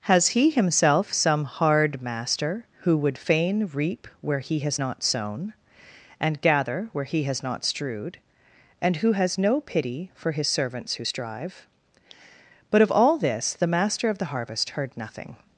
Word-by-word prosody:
Has 180 Hz, -3 st, +6 dB
he 245 Hz, +10 st, +5 dB
himself 180 Hz, -, +3 dB
some 150 Hz, -2 st, +3 dB
hard 150 Hz, 0 st, +2 dB
master, 125 Hz, -, -3 dB, 0.2 s
who 170 Hz, -3 st, +3 dB
would 145 Hz, -3 st, -1 dB
fain 185 Hz, +5 st, +1 dB
reap 150 Hz, +6 st, -4 dB
where 145 Hz, -2 st, -2 dB
he 150 Hz, +3 st, -3 dB
has 145 Hz, -1 st, -1 dB
not 130 Hz, -3 st, -4 dB
sown, 130 Hz, -, -2 dB, 0.7 s
and 155 Hz, -2 st, -1 dB
gather 165 Hz, -, +2 dB
where 140 Hz, -5 st, -4 dB
he 155 Hz, +1 st, -2 dB
has 135 Hz, -3 st, -3 dB
not 130 Hz, -2 st, -6 dB
strewed, 120 Hz, -8 st, -4 dB, 0.6 s
and 175 Hz, -2 st, +1 dB
who 225 Hz, +4 st, +3 dB
has 185 Hz, -1 st, 0 dB
no 210 Hz, +9 st, +2 dB
pity 160 Hz, -, -4 dB
for 165 Hz, -, -4 dB
his 150 Hz, -1 st, -1 dB
servants 125 Hz, -6 st, -1 dB
who 115 Hz, -, -8 dB
strive?" 120 Hz, -, -6 dB, 1.1 s
But 215 Hz, +1 st, +7 dB
of 215 Hz, -, +5 dB
all 270 Hz, +10 st, +5 dB
this -, -, -1 dB
the 175 Hz, -, 0 dB
Master 205 Hz, +6 st, +1 dB
of 210 Hz, -, -3 dB
the 195 Hz, -, -3 dB
Harvest 120 Hz, -6 st, -3 dB
heard 140 Hz, -4 st, -5 dB
nothing. 110 Hz, -2 st, -11 dB
155 Hz, 165 wpm, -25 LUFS, 135-185 Hz, 1.1 s, But